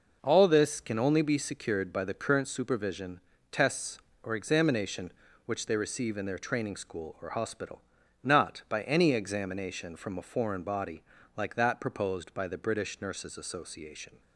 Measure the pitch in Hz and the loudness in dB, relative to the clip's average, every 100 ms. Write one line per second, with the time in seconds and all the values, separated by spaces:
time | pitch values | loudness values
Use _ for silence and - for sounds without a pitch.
0 | _ _ 135 170 196 156 147 - - 110 | _ _ 6 8 10 8 6 0 -4 0
1 | 135 156 151 143 - - - 101 92 98 | 4 4 4 0 -2 -6 0 0 0 -2
2 | 95 95 - 139 135 - 123 120 101 87 | -4 -4 2 2 2 -6 -2 -2 -2 -6
3 | 92 90 _ _ _ - 135 - - - | -10 -12 _ _ _ 2 2 2 -10 -12
4 | _ _ 117 110 - 156 160 117 98 - | _ _ -6 -6 2 4 4 2 -2 -6
5 | 90 _ - _ - 113 - 110 101 - | -10 _ -20 _ -6 -6 0 0 0 -2
6 | 117 104 98 90 - 127 107 92 - 85 | -4 -2 -6 -6 -4 -4 -4 -8 -10 -10
7 | 80 - 85 117 113 - - - _ _ | -10 -10 -8 -6 -6 -8 -12 -12 _ _
8 | _ _ 127 147 90 - - 110 - 156 | _ _ 4 4 4 -4 -4 -4 2 4
9 | 170 120 95 101 98 95 92 - 90 80 | 6 4 0 -4 -2 -4 -6 -8 -10 -10
10 | 110 90 - 131 110 95 87 101 92 82 | -8 -8 -4 -2 -2 -2 -2 -4 -4 -8
11 | _ - - - 101 - 120 117 131 - | _ -20 -14 -6 -4 2 2 2 -6 -2
12 | 98 92 - - 92 87 110 107 95 - | -2 -2 -6 -6 -4 -2 -2 0 -2 -6
13 | 98 90 78 - - 90 78 - 76 73 | -8 -8 -10 -12 -10 -10 -10 -14 -14 -14
14 | - - _ | -18 -20 _